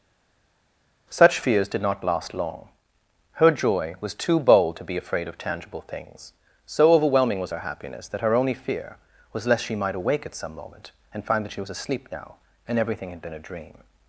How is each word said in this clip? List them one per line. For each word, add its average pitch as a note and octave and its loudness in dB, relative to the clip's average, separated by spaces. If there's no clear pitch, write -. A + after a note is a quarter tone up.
Such - 6
fears G2+ 2
did - -2
not G2+ -2
last F2 -2
long. F2 -6
Her D#3+ 4
joy F#2 0
was G#2 -6
too E3 0
bold G2+ 6
to - -12
be F2 -4
afraid F2 -4
of E2+ -12
tangible E2+ -8
things. - -14
So D#3+ 6
overwhelming C3 4
was F2+ -4
her E2 -6
happiness D2 -10
that - -6
her A2+ 2
only C3 2
fear - -6
was A2 -6
lest A#2 4
she A2 -6
might G2 -2
awake B2+ -2
at - -12
some D#2+ -10
moment - -16
and G#2 -8
find A2 0
that G2 -10
she G2+ -10
was F#2+ -8
asleep - -8
now, - -12
and A#2 -2
everything G#2 -4
had E2+ -12
been D#2+ -10
a D#2 -12
dream. E2 -14